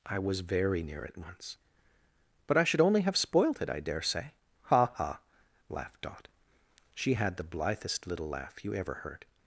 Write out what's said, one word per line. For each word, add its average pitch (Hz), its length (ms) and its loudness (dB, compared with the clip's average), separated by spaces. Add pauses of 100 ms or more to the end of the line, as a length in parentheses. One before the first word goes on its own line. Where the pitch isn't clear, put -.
"I 98 140 -4
was 95 220 -2
very 92 420 0
near 73 220 -8
it - 140 -12
once. - 400 -14 (880)
But 147 120 4
I 170 60 6
should 156 160 2
only 202 220 8
have 185 140 0
spoilt - 460 4
it, - 80 -2
I 76 100 -2
dare 78 220 -2
say." - 320 -4 (300)
"Ha 123 300 6
ha!" 73 260 -4 (480)
laughed - 340 -10
Dot. - 260 -12 (680)
She 131 200 0
had 101 240 2
the 87 80 -6
blithest 85 600 -4
little 82 220 -4
laugh 69 360 -10
you 104 100 -4
ever 87 200 -4
heard. - 300 -12 (220)